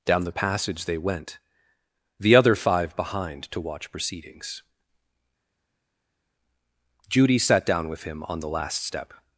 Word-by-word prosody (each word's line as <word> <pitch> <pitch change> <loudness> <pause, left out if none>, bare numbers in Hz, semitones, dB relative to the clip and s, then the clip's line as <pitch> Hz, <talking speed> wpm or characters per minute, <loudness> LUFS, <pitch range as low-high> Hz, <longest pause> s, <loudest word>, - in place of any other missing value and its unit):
Down 90 0 +3
the 85 - -6
passage 95 -3 -3
they 85 -2 -3
went, 90 -1 -6 0.8
the 105 +4 +7
other 125 -3 +8
five 90 -3 0
behind 85 -9 -6
to - - -6
watch - - -10
proceedings. - - -8 2.5
Judy 130 -1 +5
sat 115 - +4
down 80 -2 -1
with 80 - -10
him 75 -2 -10
on 85 -1 -7
the 75 - -8
last - - -4
step. - - -7
90 Hz, 135 wpm, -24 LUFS, 80-105 Hz, 2.5 s, other